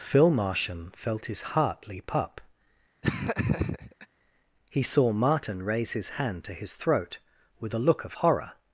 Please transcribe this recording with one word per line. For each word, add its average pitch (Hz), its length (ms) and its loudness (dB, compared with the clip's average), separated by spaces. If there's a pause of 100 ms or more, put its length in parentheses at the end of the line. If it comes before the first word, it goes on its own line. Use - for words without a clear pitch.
Phil 156 280 6
Marsham 92 640 -2
felt 110 320 -6
his 104 140 -4 (100)
heart 139 340 0
leap 95 300 -8
up; - 240 -2 (2250)
he 139 140 -2
saw 123 320 4
Martin 113 480 0
raise 107 300 -2
his - 280 -4
hand 101 240 -4
to - 80 -10
his 92 220 -8
throat - 460 -2 (380)
with 113 160 -6
a 113 60 0
look 147 240 4
of 92 80 -10
horror. - 440 2 (200)